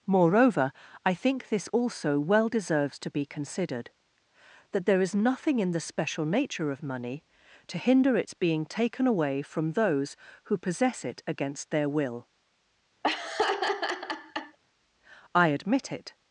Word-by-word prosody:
Moreover, 190 - +5 0.3
I 190 - +4
think 255 +8 -1
this 210 -6 -1
also 215 -11 0
well 215 +9 +4
deserves 165 - -1
to 170 - -7
be 145 -2 -2
considered 145 -3 -6 0.8
that 195 -3 -2
there 195 -3 +5
is 190 -2 0
nothing 250 +6 +2
in 185 -4 +1
the 170 - -1
special 155 +1 -3
nature 175 - 0
of 135 - -8
money 130 +1 -7 0.4
to 175 - -7
hinder 255 +6 +5
its - - -2
being 160 -3 0
taken 235 +8 -1
away 150 - +1
from 160 +1 -3
those 155 -9 +1 0.3
who 210 - -1
possess 230 +7 -1
it - - -8
against 145 -3 -5
their 150 -2 +1
will.' 135 -5 -3 3.1
'I 175 -1 +8
admit 195 - 0
it.' - - -10
175 Hz, 135 wpm, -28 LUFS, 145-220 Hz, 3.1 s, I